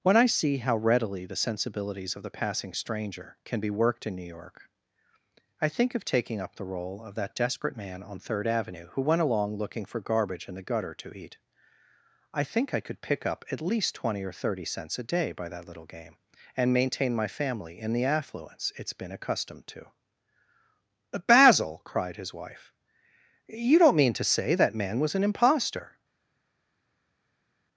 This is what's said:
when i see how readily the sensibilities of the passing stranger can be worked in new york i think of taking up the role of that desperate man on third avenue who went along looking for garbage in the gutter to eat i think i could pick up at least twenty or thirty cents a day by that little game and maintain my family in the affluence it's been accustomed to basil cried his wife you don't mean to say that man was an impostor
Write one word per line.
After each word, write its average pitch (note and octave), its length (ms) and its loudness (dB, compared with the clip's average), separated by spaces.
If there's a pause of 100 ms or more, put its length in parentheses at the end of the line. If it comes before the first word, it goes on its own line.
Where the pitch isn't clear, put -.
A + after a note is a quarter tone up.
when G3 140 8
i A#3+ 80 8
see D3 320 2
how B2 200 2
readily A2 500 2
the F#2+ 80 -8
sensibilities G2+ 800 -4
of G2 80 -12
the G2+ 80 -8
passing G2+ 420 -4
stranger G#2+ 720 -6
can A#2 140 -2
be G#2 100 -2
worked A2+ 380 0
in G2 80 -4
new F2+ 100 -8
york E2+ 380 -14 (1000)
i D3+ 80 2
think A#3+ 240 0
of A3+ 100 -4
taking A#2 380 0
up - 140 -8
the - 80 -10
role F#2 400 -6
of G#2+ 120 -12
that G#2 200 -4
desperate B2 420 -2
man F#2+ 240 -10
on G2 160 -10
third G#2 300 -2
avenue G2 460 -2
who C3+ 80 -2
went D#3 200 2
along G#2+ 360 0
looking G#2 280 -4
for A2 160 -6
garbage G2 480 -2
in F2+ 60 -8
the F#2 80 -10
gutter G2 320 -4
to - 180 -14
eat F#2+ 240 -14 (960)
i D3 100 0
think - 300 -2
i A#2 60 0
could - 220 -8
pick - 260 -2
up E2 240 -4
at C3 100 -4
least G3 320 -2
twenty G#2 300 -2
or F#2+ 80 -4
thirty F#2 340 -2
cents - 320 -6
a B2 60 -8
day C3 300 -2
by E2+ 160 -8
that F2 180 -10
little E2 180 -14
game E2 300 -16 (420)
and B2+ 160 4
maintain B2+ 400 2
my A2 140 0
family G2+ 500 -6
in A2 160 -2
the A#2+ 120 2
affluence C#3 720 -4
it's - 160 -10
been F2+ 180 -10
accustomed - 560 -6
to - 220 -16 (1400)
basil F#3+ 560 8
cried F2+ 320 -2
his - 180 -10
wife F2+ 400 -14 (720)
you A#3+ 320 4
don't C4 240 8
mean B2+ 120 6
to - 100 -2
say A2 320 2
that D3 180 4
man G#2+ 260 0
was D3 140 0
an G3 100 2
impostor A#3 760 2 (1800)